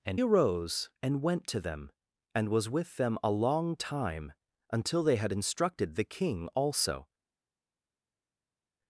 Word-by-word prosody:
And - - -2
arose 90 - +3
and 140 +2 0
went 175 0 0
to 110 - -2
them, 75 -5 -8 0.4
and 110 -2 +1
was 110 0 +2
with 165 +4 -3
them 120 -4 +1
a 110 - +2
long 150 +11 +2
time, 80 - -5 0.4
until 115 +10 +1
they 155 -6 +5
had 105 -2 -1
instructed 100 - -1
the 110 - 0
King 105 - -3
also. 130 - +1
115 Hz, 135 wpm, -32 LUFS, 95-160 Hz, 0.4 s, they